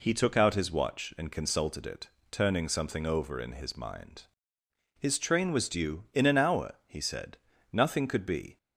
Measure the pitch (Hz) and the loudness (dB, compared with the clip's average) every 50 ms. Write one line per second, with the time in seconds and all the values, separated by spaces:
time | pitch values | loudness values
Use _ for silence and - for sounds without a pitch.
0 | - 113 113 - 131 120 - 117 107 104 98 101 90 80 80 76 65 - - - | 2 0 2 4 2 4 6 6 6 6 6 2 -2 0 0 0 0 0 -2 -8
1 | - - - - 80 76 - 82 78 - - 80 78 78 - 73 - - 50 - | -10 -10 -8 -8 -8 -6 -6 -4 -4 0 0 0 0 0 -2 -6 -10 -10 -10 -12
2 | - - _ _ _ _ - - 104 101 95 87 80 80 - 85 80 73 - 80 | -16 -20 _ _ _ _ 0 2 2 2 2 2 0 -2 -2 -2 -2 -4 -4 -4
3 | 78 80 80 80 71 69 71 62 60 60 62 65 65 - - - 58 52 50 50 | -2 0 0 0 0 -2 -6 -6 -6 -8 -10 -8 -10 -10 -8 -8 -10 -10 -10 -12
4 | 50 50 50 - - _ _ _ _ _ _ _ _ _ _ _ _ _ _ _ | -14 -16 -18 -20 -20 _ _ _ _ _ _ _ _ _ _ _ _ _ _ _
5 | - 143 139 - - - 165 175 185 180 160 123 - - - 87 80 76 78 82 | -2 -2 0 0 2 2 2 2 2 2 2 0 0 0 -2 -2 -2 -2 -4 -8
6 | - _ _ 139 131 143 143 135 143 170 180 104 65 - - _ _ _ - 76 | -12 _ _ 4 4 4 6 4 4 4 2 0 -2 -6 -12 _ _ _ -10 -6
7 | - - - 60 - - - _ _ _ _ _ _ _ - 104 131 165 - 156 | -6 -4 -4 -6 -10 -10 -16 _ _ _ _ _ _ _ 2 2 2 2 2 -2
8 | 139 131 - 110 92 95 85 71 50 50 - _ _ _ _ | -2 0 -2 -2 0 -2 -4 -4 -4 -10 -18 _ _ _ _